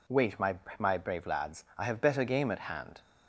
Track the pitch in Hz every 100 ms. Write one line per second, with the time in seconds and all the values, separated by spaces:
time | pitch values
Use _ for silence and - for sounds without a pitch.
0 | _ 131 117 - 98 92 - - 101 92
1 | 95 87 82 76 73 80 - - 107 110
2 | 147 139 120 135 135 92 - 78 50 -
3 | _ _